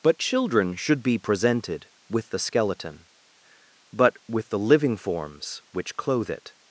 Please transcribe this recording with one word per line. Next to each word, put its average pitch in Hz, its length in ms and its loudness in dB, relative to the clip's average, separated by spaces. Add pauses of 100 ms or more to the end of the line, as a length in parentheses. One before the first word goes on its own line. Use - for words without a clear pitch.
But 160 140 4
children 120 580 0
should 139 280 0
be 117 160 2
presented 104 680 0 (220)
with 113 220 -2
the 95 80 -4
skeleton, 92 640 -2 (880)
but 120 240 4 (100)
with 113 220 -4
the 110 80 -4
living 120 400 2
forms 78 640 -8 (120)
which - 220 -6
clothe 123 340 -2
it. - 260 -10 (160)